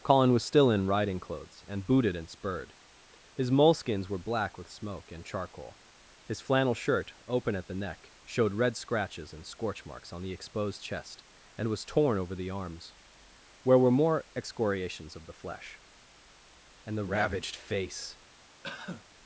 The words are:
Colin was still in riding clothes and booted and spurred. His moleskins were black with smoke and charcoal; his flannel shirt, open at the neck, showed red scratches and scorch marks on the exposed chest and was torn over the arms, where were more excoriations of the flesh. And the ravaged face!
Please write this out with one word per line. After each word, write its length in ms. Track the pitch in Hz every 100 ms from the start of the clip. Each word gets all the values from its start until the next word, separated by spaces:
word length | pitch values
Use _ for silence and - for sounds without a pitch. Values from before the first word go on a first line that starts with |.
Colin 280 | - 135 127
was 120 | 120
still 280 | - 147 135
in 160 | 107 95
riding 320 | 101 104 92
clothes 440 | - 78 69 - -
and 180 | 101
booted 300 | 98 131 113
and 140 | 87 82
spurred. 440 | - 101 87 64 - - - - - -
His 160 | - 123
moleskins 580 | 135 156 160 - 101 95
were 80 | 95
black 400 | 95 113 98 -
with 100 | 90
smoke 440 | - 104 87 -
and 120 | 85
charcoal; 540 | 85 98 90 - 58 - - - - -
his 160 | - 113
flannel 320 | - 131 131
shirt, 400 | 117 - 113 - - -
open 280 | 123 120
at 120 | 98 -
the 80 |
neck, 360 | 95 95 85 - -
showed 300 | - - 107
red 200 | 98 123
scratches 560 | 113 - 113 95 - 73
and 140 | 76
scorch 400 | 82 - 110 -
marks 260 | 80 64 -
on 120 | 87
the 80 | 95
exposed 500 | 92 - 110 104 -
chest 420 | - 92 - - - - -
and 140 | - 113
was 160 | 107
torn 320 | - - 147 101
over 160 | 90
the 160 | 92 92
arms, 460 | 98 90 82 - - - - - - - -
where 160 | 127 127
were 140 | 127
more 340 | 127 160 156 -
excoriations 800 | - - - 107 98 90 - 76
of 120 | - 80
the 100 | -
flesh. 420 | 92 - - - - - - - - - - - - -
And 140 | - 107
the 80 |
ravaged 500 | 98 101 104 95 -
face! 640 | - - 104 92 - - - - - - - - - - 120 - -